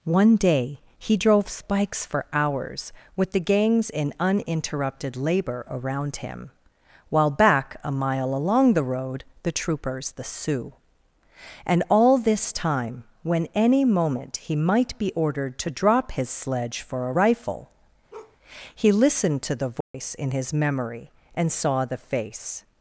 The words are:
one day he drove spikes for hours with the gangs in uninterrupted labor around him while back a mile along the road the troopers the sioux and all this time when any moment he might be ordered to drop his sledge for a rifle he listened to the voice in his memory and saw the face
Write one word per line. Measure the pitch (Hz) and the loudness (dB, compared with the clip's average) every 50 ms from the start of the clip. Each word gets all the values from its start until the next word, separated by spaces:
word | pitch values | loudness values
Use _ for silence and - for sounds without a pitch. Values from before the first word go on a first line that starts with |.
| _ | _
one | 160 165 185 208 226 226 | 2 4 6 8 8 6
day | 202 - 180 160 135 120 131 143 - _ - _ | 6 6 4 4 4 0 -2 -8 -14 _ -20 _
he | _ - - 220 | _ 0 0 0
drove | 185 - 220 214 208 202 | 2 4 4 4 4 2
spikes | - - - - - 202 196 202 - - - - | -2 -10 -14 -6 -2 0 0 0 -2 -4 -12 -8
for | - - 139 - _ - | -4 -4 -6 -4 _ -2
hours | 147 147 147 143 127 131 127 127 139 - - - - - - - | 0 0 0 0 -2 -6 -6 -10 -12 -12 -14 -18 -20 -20 -10 -2
with | 185 190 185 - | -2 -2 0 0
the | 196 | -2
gangs | 160 - 196 202 214 220 226 226 214 - | 2 2 2 4 4 4 4 2 0 0
in | - 151 147 143 - - | -2 -2 -2 -2 -2 -2
uninterrupted | 180 185 190 202 - - 165 160 - - - 143 139 135 - - - 135 123 | 0 0 0 0 0 -2 -4 -4 -4 -4 -4 -2 -2 -4 -4 -6 -8 -8 -6
labor | 127 135 156 175 190 185 139 123 123 - - | -4 -2 0 0 0 -2 -4 -6 -8 -8 -8
around | 139 127 123 131 135 139 143 143 - | -10 -6 -6 -4 -4 -4 -4 -6 -6
him | - - - 123 - - 131 _ _ _ _ _ _ _ _ _ - _ _ | -8 -10 -10 -10 -12 -14 -16 _ _ _ _ _ _ _ _ _ -20 _ _
while | 160 156 151 151 | 2 2 2 2
back | 143 - 214 214 156 135 131 - - - - | 4 6 6 6 6 4 0 -4 -14 -10 -6
a | 151 | -4
mile | 139 135 135 135 135 135 131 131 135 | -2 -2 -2 -2 -2 -2 -2 -2 -2
along | 139 147 180 214 254 269 254 208 | -2 -2 0 2 4 4 4 4
the | 160 139 | 4 0
road | 127 127 127 131 131 131 135 - - _ - - | 0 -4 -4 -4 -6 -8 -10 -12 -14 _ -6 -6
the | 175 | -4
troopers | - - - - 117 - - 131 131 131 131 - - | -4 -4 -2 -2 -4 -2 -4 -6 -6 -6 -10 -12 -12
the | - 123 | -12 -12
sioux | - - - - - 147 123 117 139 135 _ _ _ _ _ _ _ _ _ _ _ _ - - - - - - | -12 -12 -8 -4 -4 -2 -4 -4 -8 -14 _ _ _ _ _ _ _ _ _ _ _ _ -20 -20 -20 -20 -12 -2
and | - 175 170 - | 0 0 0 2
all | - 196 214 233 254 269 | 4 4 6 6 6 6
this | 262 226 226 220 208 - - | 4 4 2 0 0 -2 -8
time | - - - 165 147 131 120 113 127 123 117 _ _ _ | -8 -4 -2 -2 0 0 -2 -4 -8 -10 -14 _ _ _
when | - 160 170 165 165 - _ | -4 -2 0 0 0 -2 _
any | 208 220 240 262 277 277 | 2 4 4 4 4 4
moment | 247 208 180 165 156 135 120 131 - - | 4 4 2 2 0 -2 -4 -8 -10 -12
he | - - - 156 | -12 -6 -4 -2
might | 147 156 180 202 233 254 247 - | 0 2 2 2 2 0 -2 -4
be | - 214 190 | -4 -4 -4
ordered | - 165 160 151 131 143 139 135 127 - | 0 0 -2 0 0 -2 -4 -6 -6 -6
to | - 175 | -6 -6
drop | 131 - 185 208 226 254 254 - - | -4 2 4 4 4 4 0 -2 -4
his | - 127 - | -4 -4 -4
sledge | - - - 135 131 123 120 117 - - | -6 -10 -6 -4 -2 -2 -4 -4 -6 -10
for | - - 135 127 127 | -10 -8 -6 -4 -4
a | 127 | -2
rifle | 127 170 196 226 240 - - - 95 - 120 _ _ _ _ _ _ _ _ _ - - - _ _ _ _ - - - - - - | 0 2 4 4 2 2 -2 -8 -8 -8 -10 _ _ _ _ _ _ _ _ _ -18 -18 -18 _ _ _ _ -20 -20 -20 -20 -20 -8
he | - - 214 | 2 4 4
listened | 202 208 247 294 - - - 170 147 131 | 6 6 4 4 4 2 0 0 0 0
to | - - 143 | -2 -4 -4
the | 117 139 | -4 -4
voice | 123 117 - - _ - 135 - - - | -6 -4 -8 -10 _ -12 -14 -12 -12 -8
in | - 147 131 | -6 -4 -2
his | 127 135 127 - 147 | -2 -2 -4 -2 -2
memory | 151 151 147 139 131 123 113 120 117 131 - _ _ _ _ - | 0 0 0 0 -2 -4 -6 -8 -12 -14 -18 _ _ _ _ -4
and | - 170 165 | -2 -2 -2
saw | - - - 151 135 131 131 | -2 -2 -2 0 0 0 0
the | 120 131 | -2 -4
face | - - _ - 123 107 107 107 - - - - - _ _ _ _ | -10 -6 _ -4 -4 -4 -6 -10 -14 -14 -14 -14 -14 _ _ _ _